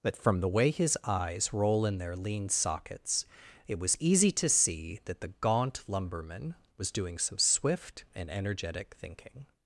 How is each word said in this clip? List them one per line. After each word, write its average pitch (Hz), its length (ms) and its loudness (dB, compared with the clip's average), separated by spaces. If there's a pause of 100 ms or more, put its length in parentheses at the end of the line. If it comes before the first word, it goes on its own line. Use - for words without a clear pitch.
But 107 140 0
from 95 240 2
the 95 60 0
way 113 240 4
his 160 320 0
eyes 90 500 -2
roll 107 320 4
in 104 120 0
their 87 180 -6
lean 101 340 -4
sockets, - 760 -2 (420)
it 92 120 -4
was 90 200 2
easy 185 320 6
to - 180 0
see 80 560 2
that - 160 -8
the 90 80 -8
gaunt 117 580 0
lumberman 92 680 -6 (220)
was 101 140 -4
doing 87 260 -4
some - 200 -4
swift - 680 0 (100)
and 85 140 -6
energetic 95 680 -4
thinking." 110 500 -16 (200)